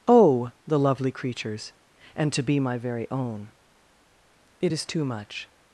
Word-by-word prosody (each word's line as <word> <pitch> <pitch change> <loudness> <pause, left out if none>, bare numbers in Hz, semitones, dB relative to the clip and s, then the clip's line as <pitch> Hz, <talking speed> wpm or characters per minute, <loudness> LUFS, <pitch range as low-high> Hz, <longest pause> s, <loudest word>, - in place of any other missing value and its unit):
Oh 140 - +8
the 155 -2 +2
lovely 135 -1 +2
creatures! 110 -4 -7 0.4
and 155 -2 0
to - - +2
be 145 +1 +1
my 125 -2 -1
very 120 -2 -6
own! 115 -5 -6 1.1
It 180 -2 +1
is 160 - -2
too 160 -3 -2
much.' 115 -6 -7
130 Hz, 145 wpm, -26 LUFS, 120-145 Hz, 1.1 s, Oh